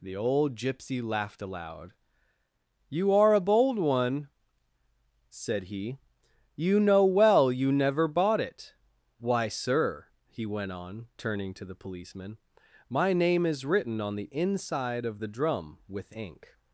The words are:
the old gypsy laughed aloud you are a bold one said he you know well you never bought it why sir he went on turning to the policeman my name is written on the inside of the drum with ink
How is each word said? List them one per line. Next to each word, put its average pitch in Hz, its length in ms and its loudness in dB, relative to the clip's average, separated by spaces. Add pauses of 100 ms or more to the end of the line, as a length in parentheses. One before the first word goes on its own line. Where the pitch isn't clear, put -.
the 95 140 -10
old 131 400 0
gypsy 127 480 -6
laughed 107 380 -4
aloud 87 520 -10 (960)
you 190 240 0
are 214 220 6
a 202 60 4
bold 226 360 2
one 139 520 0 (1000)
said 101 360 -4
he 101 340 -8 (560)
you 190 240 2
know 202 260 6
well 190 460 6
you 131 200 0
never 139 360 2
bought 180 340 0
it - 320 -10 (460)
why 117 280 0
sir 127 600 -2 (200)
he - 180 -8
went 101 260 -6
on 92 360 -10 (100)
turning 101 360 -4
to - 120 -12
the 92 100 -12
policeman 92 600 -12 (520)
my 170 240 2
name 175 320 4
is 147 180 -2
written 135 380 -2
on 104 140 -4
the 101 160 -6
inside 139 760 -2
of 104 160 -6
the 107 80 -6
drum 107 580 -4
with 95 300 -12
ink 101 400 -14 (180)